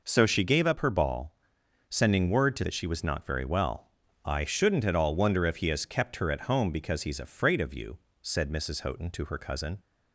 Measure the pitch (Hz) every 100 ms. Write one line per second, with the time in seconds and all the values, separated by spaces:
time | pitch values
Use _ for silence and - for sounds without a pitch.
0 | - - 110 - 90 147 170 156 143 98
1 | 69 62 76 _ _ _ _ _ _ -
2 | 113 98 90 113 139 107 85 - 87 82
3 | 82 71 - 65 65 90 80 55 _ _
4 | _ _ - 73 76 - 208 185 104 85
5 | 78 80 104 92 85 - 82 76 - -
6 | 123 - 85 71 - 135 98 78 - 80
7 | 76 71 64 - 131 175 71 67 55 -
8 | _ _ - - 73 78 - 76 - -
9 | 85 - 76 73 - 67 78 98 _ _
10 | _